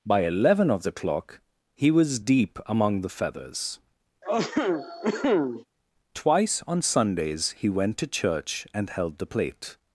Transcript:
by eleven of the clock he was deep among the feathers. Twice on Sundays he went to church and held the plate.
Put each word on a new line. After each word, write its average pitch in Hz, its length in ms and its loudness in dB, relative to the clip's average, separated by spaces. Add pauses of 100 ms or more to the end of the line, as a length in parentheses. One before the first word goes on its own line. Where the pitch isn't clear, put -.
by 101 180 2
eleven 131 500 4
of 95 100 0
the 85 100 -2
clock - 500 -6 (340)
he 143 160 2
was 156 280 2
deep 117 480 2
among 104 360 2
the 92 80 -4
feathers. - 680 -8 (2250)
Twice 185 520 2
on 170 140 0
Sundays 82 800 0
he 107 100 0
went 98 300 0
to 156 80 -2
church - 680 -4
and 104 160 -4
held 85 300 -4
the 92 80 -4
plate. - 520 -6 (180)